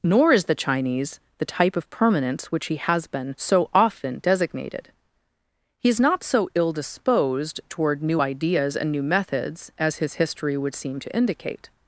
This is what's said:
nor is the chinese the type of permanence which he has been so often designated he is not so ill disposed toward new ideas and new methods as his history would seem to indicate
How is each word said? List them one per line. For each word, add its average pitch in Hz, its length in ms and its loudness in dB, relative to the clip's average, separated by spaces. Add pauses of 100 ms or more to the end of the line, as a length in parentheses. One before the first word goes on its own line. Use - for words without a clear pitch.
nor 247 300 6
is 196 120 4
the 160 100 2
chinese 131 640 -2 (180)
the - 80 -2
type - 300 2
of 170 140 -4
permanence 151 640 0
which 160 160 -4
he 160 80 -4
has 170 320 -2
been 135 300 -6
so - 380 2
often 180 440 2
designated - 720 -2 (880)
he 247 100 2
is 233 120 2
not 320 220 2
so 214 320 0
ill 165 180 2
disposed 151 960 -2
toward 147 340 -2
new 160 200 0
ideas 143 560 0
and 151 160 -2
new 143 100 -2
methods 156 760 -4
as 156 200 -2
his 151 160 -2
history 151 420 -2
would 139 200 -4
seem 139 240 -8
to - 160 -10
indicate - 540 -4 (180)